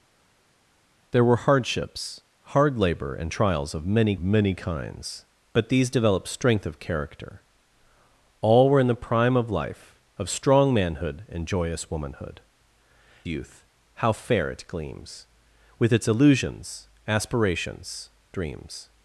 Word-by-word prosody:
There 120 -1 +5
were 120 +1 +3
hardships, 135 -5 0 0.2
hard 140 -2 +2
labor 80 -9 -1
and 80 +3 -8
trials 80 -9 -1
of 80 - -7
many 105 +2 +2
many 100 +1 +2
kinds, 85 -7 -9 0.3
but 115 -1 +1
these 130 -1 +3
developed 110 -8 +1
strength 115 -7 0
of - - -10
character. - - -8 1.0
All 120 +5 +7
were 140 -1 +6
in 125 - +3
the 120 0 -1
prime 120 +2 +2
of 120 -2 0
life, 80 -10 -6 0.2
of - - -6
strong 140 -1 +4
manhood 85 - -2
and 85 -2 -8
joyous 85 -3 -4
womanhood. 75 -5 -10 0.9
"Youth, 70 -7 -10 0.3
how - - +1
fair - - -1
it - - -12
gleams, - - -12 0.5
with 120 0 +2
its 115 - +2
illusions, 135 +3 +2 0.2
aspirations, 110 -3 -2 0.2
dreams." - - -10
110 Hz, 125 wpm, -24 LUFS, 85-125 Hz, 1.0 s, All